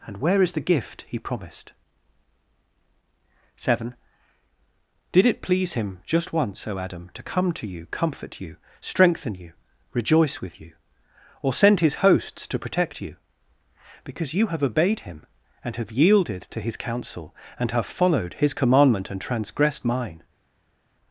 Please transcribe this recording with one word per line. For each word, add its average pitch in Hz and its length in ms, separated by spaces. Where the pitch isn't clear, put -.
And 101 120
where 175 240
is 180 120
the 151 80
gift - 460
he 117 120
promised? - 540
Seven 120 400
Did 190 140
it - 180
please 185 300
him 101 320
just - 260
once, 123 340
O 101 120
Adam, 90 360
to - 80
come 180 320
to - 120
you, 85 240
comfort - 500
you, 80 160
strengthen 170 540
you, 90 180
rejoice 151 480
with - 200
you, 82 120
or 135 100
send 202 280
his 160 160
hosts - 520
to - 100
protect - 440
you; 78 140
because 139 260
you 202 140
have 160 160
obeyed 156 380
him, 82 240
and 120 140
have 110 160
yielded 156 520
to - 180
his 107 160
counsel; - 580
and 110 140
have 117 120
followed 131 540
his 147 160
commandment 127 560
and 98 100
transgressed 131 640
Mine?" 120 400